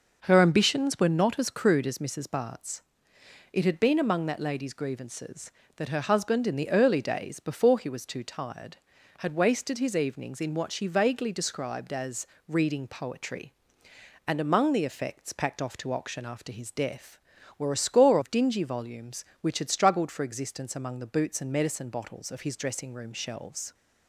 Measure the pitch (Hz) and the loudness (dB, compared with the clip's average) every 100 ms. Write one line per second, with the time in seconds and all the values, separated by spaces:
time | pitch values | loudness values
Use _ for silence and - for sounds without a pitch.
0 | _ _ - 185 175 165 196 285 277 - | _ _ 8 8 10 6 4 2 -2 2
1 | 175 160 208 233 254 - 214 151 135 123 | 2 4 2 0 -4 2 4 4 2 -4
2 | 143 - 135 139 117 127 - - _ _ | -6 -8 -6 -6 -6 -12 -12 -14 _ _
3 | _ _ - - _ 190 180 165 240 302 | _ _ -20 -20 _ 0 0 4 4 4
4 | 262 175 156 147 147 143 139 - 139 127 | 2 2 0 -2 -4 -4 -6 -6 -6 -6
5 | 123 - - - - _ _ _ 147 151 | -10 -12 -14 -14 -18 _ _ _ -4 -4
6 | 139 208 202 226 233 139 151 185 254 160 | 2 2 2 0 0 -2 2 4 4 4
7 | - - - - - - 233 247 147 127 | 0 -4 -6 -10 -10 4 4 4 0 -8
8 | - 131 117 - 127 - 110 - _ _ | -10 -10 -10 -10 -10 -10 -16 -18 _ _
9 | _ - 170 151 190 247 - 240 262 190 | _ -8 -6 2 2 2 -4 -4 -2 0
10 | 139 135 120 131 156 156 165 - 196 180 | -2 -4 -12 -6 -4 -4 -4 -4 0 2
11 | 226 247 233 185 - - 127 123 123 135 | 2 2 -4 -4 -6 -6 -6 -6 -6 -6
12 | 131 117 - _ - 160 156 143 131 - | -6 -8 -12 _ -2 0 2 0 -8 -10
13 | 127 139 - - - _ _ _ - - | -10 -8 -10 -10 -12 _ _ _ -20 -20
14 | - - - 151 151 185 302 269 143 - | -20 -10 -4 -2 4 4 4 2 0 -4
15 | 127 - - - 143 - 131 - 131 127 | -8 -8 -14 -4 -4 -2 -8 -6 -6 -6
16 | - - 120 117 - 110 117 - 135 127 | -6 -10 -10 -12 -12 -12 -10 -4 -4 -4
17 | - - _ _ - _ 143 139 - 247 | -18 -20 _ _ -20 _ -2 -2 2 8
18 | 277 175 135 233 262 220 143 123 117 120 | 8 6 2 2 2 0 -2 -4 -6 -12
19 | 120 - - _ 165 - 147 - 196 175 | -12 -14 -16 _ -4 -2 -4 4 4 4
20 | 156 - 135 117 135 - 131 139 127 127 | -2 -4 -6 -6 -8 -8 -10 -8 -8 -8
21 | 120 156 156 - 135 143 156 - 127 120 | -2 0 0 -4 -2 0 0 -2 -6 -8
22 | - - - 127 147 127 139 - 131 123 | -8 -14 -12 -6 -6 -4 -6 -6 -10 -12
23 | 117 120 - 110 - - - _ _ _ | -10 -10 -8 -10 -12 -12 -12 _ _ _